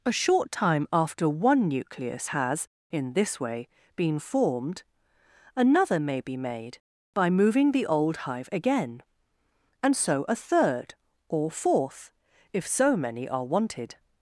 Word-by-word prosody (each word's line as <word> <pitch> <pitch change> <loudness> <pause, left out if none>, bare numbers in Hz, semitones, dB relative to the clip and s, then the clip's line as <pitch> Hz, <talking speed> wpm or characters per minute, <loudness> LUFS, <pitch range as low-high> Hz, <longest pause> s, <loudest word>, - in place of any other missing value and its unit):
A 245 - +1
short 365 +5 +2
time 155 - +1
after 165 -1 +1
one 240 - +4
nucleus 130 -3 -5
has 145 +2 -2 0.2
in 135 -6 -4
this 200 -6 0
way, 120 -1 -6 0.3
been 160 -4 0
formed, 165 - -1 0.7
another 275 - +5
may 140 -3 -3
be 130 0 -8
made 120 -1 -8 0.4
by 185 -4 +3
moving 225 +10 +5
the 275 - +1
old 155 -1 0
hive 125 0 -7
again, 195 - -1 0.8
and 275 +1 +5
so 150 - +1
a 230 - +2
third 325 +8 +1 0.3
or 160 -1 -2
fourth, 360 - -1 0.4
if - - -2
so 270 0 +4
many 120 -2 -5
are 130 -1 -3
wanted. 160 - -2
160 Hz, 140 wpm, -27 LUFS, -, 0.8 s, another